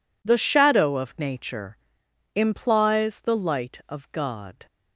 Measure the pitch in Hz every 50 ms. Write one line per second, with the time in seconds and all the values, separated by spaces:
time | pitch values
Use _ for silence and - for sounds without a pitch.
0 | _ _ _ _ _ 202 233 233 - - - 294 277 294 269 196 160 143 143 131
1 | 131 - - - 147 139 131 123 - - 135 110 101 95 110 _ _ _ _ _
2 | _ _ _ _ _ _ _ 208 220 220 208 - - 247 220 214 214 214 214 214
3 | 214 220 208 - _ 240 226 220 190 170 147 131 123 127 - - - - 147 143
4 | - _ - 160 147 131 117 107 101 92 92 _ - _ _ _ _ _ _